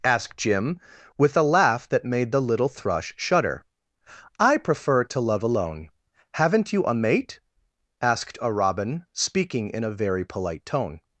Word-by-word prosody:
asked - - +1
Jim, 115 - 0 0.4
with 145 +2 +4
a 165 - +6
laugh 120 -5 +4
that - - +1
made 125 -1 -1
the 135 - +3
little 115 -3 +1
thrush - - -4
shudder. - - +1 0.8
"I 245 +7 +6
prefer 145 - +1
to 125 +2 -5
love 110 -3 0
alone." 80 -9 -2 0.4
"Haven't 210 +7 +2
you 190 -3 +2
a 120 - +1
mate?" 115 -1 0 0.6
asked 120 -2 0
a 120 - -1
robin, 105 - -1
speaking 135 - -1
in 110 +2 -5
a 110 - -3
very 100 -3 -2
polite 90 -4 -7
tone. - - -4
120 Hz, 155 wpm, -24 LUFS, 105-150 Hz, 0.8 s, a